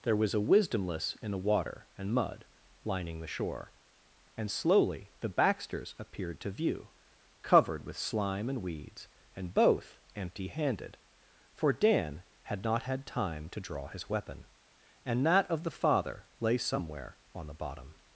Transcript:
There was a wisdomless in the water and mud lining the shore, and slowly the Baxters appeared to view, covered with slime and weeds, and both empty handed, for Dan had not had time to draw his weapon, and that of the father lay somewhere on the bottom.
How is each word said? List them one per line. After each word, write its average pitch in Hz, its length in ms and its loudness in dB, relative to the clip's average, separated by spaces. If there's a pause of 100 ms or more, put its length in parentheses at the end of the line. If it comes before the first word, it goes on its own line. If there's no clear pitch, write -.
There 113 120 4
was 107 180 4
a 110 60 2
wisdomless 104 800 2
in 113 80 -4
the 101 80 -2
water 98 580 0
and 98 180 -4
mud 117 320 -2 (380)
lining 85 380 -4
the 80 60 -6
shore, 80 440 -6 (640)
and 107 140 -4
slowly 160 720 2
the 110 100 -2
Baxters 139 720 0
appeared 87 420 -6
to 101 80 -4
view, 117 400 -2 (540)
covered 92 420 4
with 73 120 -8
slime 101 520 -2
and 135 140 -4
weeds, 80 440 -8 (280)
and 92 180 -6
both 190 460 2 (160)
empty 92 320 -6
handed, 131 500 -4 (560)
for 147 180 2
Dan 95 520 2 (200)
had 101 200 -4
not 113 200 2
had 135 220 -4
time 82 440 -2
to - 100 -8
draw 73 300 -6
his - 200 -10
weapon, 73 380 -4 (580)
and 123 220 2
that 185 240 4
of 160 100 0
the 165 100 -4
father 92 540 2 (140)
lay 117 180 2
somewhere 78 600 -4 (180)
on 82 100 -8
the 73 80 -8
bottom. 69 420 -8 (200)